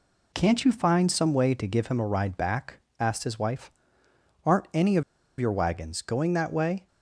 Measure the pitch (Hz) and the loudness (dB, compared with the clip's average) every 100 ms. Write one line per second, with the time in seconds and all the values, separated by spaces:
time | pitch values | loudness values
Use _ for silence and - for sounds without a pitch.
0 | _ _ _ - 185 233 269 220 175 175 | _ _ _ 0 2 4 2 2 2 4
1 | 180 - 160 139 131 127 104 113 110 123 | 2 2 2 2 2 0 0 -2 0 -2
2 | 107 101 101 90 87 113 - - _ _ | 0 0 0 -2 -2 -2 -6 -20 _ _
3 | 113 113 127 110 110 127 - _ _ _ | -2 -2 -8 -4 -4 -4 -12 _ _ _
4 | _ _ _ _ 156 196 - 156 196 190 | _ _ _ _ 2 2 2 0 2 2
5 | 143 _ _ - 120 98 85 82 80 85 | -2 _ _ -4 -2 0 0 -2 -8 -10
6 | - 117 165 175 160 160 160 185 _ _ | -4 -2 0 -2 -2 -2 -2 -4 _ _